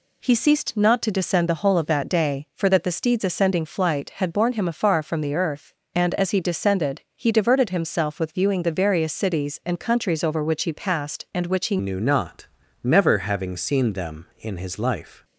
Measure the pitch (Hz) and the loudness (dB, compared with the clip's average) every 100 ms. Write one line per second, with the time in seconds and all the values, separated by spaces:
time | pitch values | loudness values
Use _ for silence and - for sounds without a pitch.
0 | _ _ - 240 294 294 - 208 214 240 | _ _ 0 2 4 2 0 2 2 4
1 | - 190 180 180 170 165 202 185 160 147 | 0 -2 0 0 2 2 2 2 2 -2
2 | - 170 151 139 - _ 196 185 185 - | 0 0 0 -2 -8 _ 2 4 2 -2
3 | 240 240 180 - 190 180 160 - 180 143 | 0 0 -2 0 2 2 -4 -2 0 0
4 | - - 180 202 233 226 180 - 214 165 | -6 -6 -2 0 0 0 -2 0 2 2
5 | - 160 143 147 180 143 _ _ _ 180 | 0 -4 -2 0 -2 -4 _ _ _ 0
6 | 180 - 190 196 175 170 208 196 143 143 | 0 0 0 0 0 0 0 2 0 -4
7 | _ _ 233 214 208 262 226 180 165 - | _ _ 2 2 2 2 2 -2 -2 -2
8 | 151 - 160 - 196 190 170 160 202 180 | -2 -2 -4 0 0 2 -2 0 0 2
9 | 160 - 190 160 147 - - 175 - 240 | -2 -2 0 0 -2 -6 -6 -4 0 0
10 | - 156 160 156 151 156 - 151 - 165 | 0 0 0 0 -2 -2 -4 -4 -4 -4
11 | 147 - - 180 175 185 - 190 98 92 | -4 -12 -8 -6 -2 -2 -2 -2 -2 0
12 | 117 143 85 - - _ _ _ 120 170 | 2 2 0 -10 -20 _ _ _ 2 4
13 | 175 104 107 101 92 92 - 139 123 92 | 4 2 0 -4 -4 -6 -2 0 0 -2
14 | 82 78 82 _ 110 90 92 95 123 90 | -6 -8 -16 _ -8 -6 -6 -4 -4 -4
15 | - - _ | -8 -20 _